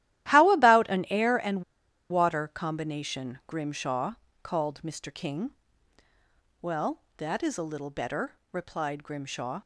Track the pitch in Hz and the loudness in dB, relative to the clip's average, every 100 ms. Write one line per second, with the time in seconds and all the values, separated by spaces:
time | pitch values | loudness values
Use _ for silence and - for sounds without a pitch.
0 | _ _ - 285 349 370 240 226 214 185 | _ _ 4 8 8 8 8 8 6 -2
1 | - 196 226 240 202 196 175 _ _ _ | 0 0 2 0 -2 -6 -8 _ _ _
2 | _ 175 170 160 151 - 165 156 156 151 | _ 2 2 2 -6 -6 -6 -4 -6 -6
3 | 143 139 127 127 - 160 147 147 147 127 | -8 -8 -8 -10 -10 -6 -6 -4 -4 -2
4 | 156 226 _ _ - 175 151 143 160 - | -4 -8 _ _ -4 -2 -2 -6 -12 -10
5 | - - 160 143 254 _ _ _ _ _ | -14 -10 -6 -6 -6 _ _ _ _ _
6 | _ _ _ _ _ _ 175 156 202 320 | _ _ _ _ _ _ -6 -4 -4 -6
7 | _ - 156 202 320 233 160 151 143 143 | _ -10 -6 -4 -4 -4 -6 -8 -8 -6
8 | 123 147 269 _ _ - - 170 147 143 | -6 -4 -6 _ _ -10 -8 -6 -4 -6
9 | 143 147 135 - 123 160 | -10 -10 -10 -8 -6 -6